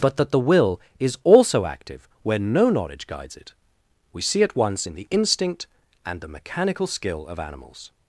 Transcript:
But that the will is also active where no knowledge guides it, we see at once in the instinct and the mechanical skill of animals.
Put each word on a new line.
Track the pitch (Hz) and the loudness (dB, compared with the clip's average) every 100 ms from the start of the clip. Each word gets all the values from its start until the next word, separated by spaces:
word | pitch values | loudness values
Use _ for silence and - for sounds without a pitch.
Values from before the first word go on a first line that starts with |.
But | 135 - | 0 0
that | 143 | 0
the | 135 | 0
will | 127 180 104 90 _ _ | 4 4 4 0 _ _
is | 131 - | -6 -2
also | 165 226 240 123 | 8 8 8 0
active | 87 69 - 65 _ _ | -2 -8 -16 -20 _ _
where | 107 107 | -4 -2
no | 101 139 247 | 0 2 2
knowledge | 156 80 71 - | 2 -4 -10 -12
guides | 73 67 - | -12 -12 -18
it, | - _ _ _ _ _ _ | -20 _ _ _ _ _ _
we | 87 | -8
see | - 196 | -4 0
at | 208 | 0
once | - 107 98 90 | 2 0 -2 -8
in | |
the | 82 101 | -12 -2
instinct | 196 214 - 180 170 - _ _ _ | 0 0 0 -2 -4 -14 _ _ _
and | 87 87 | -10 -10
the | 80 | -10
mechanical | 73 - - 190 180 - | -14 -10 -4 -2 -2 -6
skill | - 98 80 78 | -4 -6 -6 -8
of | 85 | -10
animals. | 76 71 62 - - _ | -10 -12 -18 -20 -20 _